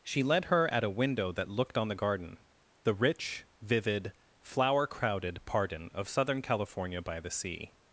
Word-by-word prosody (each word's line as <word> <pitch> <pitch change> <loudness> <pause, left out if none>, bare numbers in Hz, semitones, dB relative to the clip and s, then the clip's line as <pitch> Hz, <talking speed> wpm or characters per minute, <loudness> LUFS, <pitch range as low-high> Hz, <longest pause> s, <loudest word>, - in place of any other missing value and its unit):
She 140 - +1
led 160 +7 +4
her 165 -3 +5
at 120 -1 +2
a 105 - +2
window 120 -2 +1
that 95 +2 -3
looked 125 +5 -1
on 110 -1 +2
the 105 - -2
garden, 100 -4 -2 0.5
the - - +4
rich, - - 0 0.2
vivid, 110 -3 0 0.3
flower 135 +2 +3
crowded 90 -7 -2
pardon 85 -5 -2
of 100 +1 -5
Southern 135 0 +1
California 100 -7 -2
by 80 -1 -6
the 90 +1 -9
sea. - - -4
105 Hz, 175 wpm, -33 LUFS, 95-130 Hz, 0.5 s, her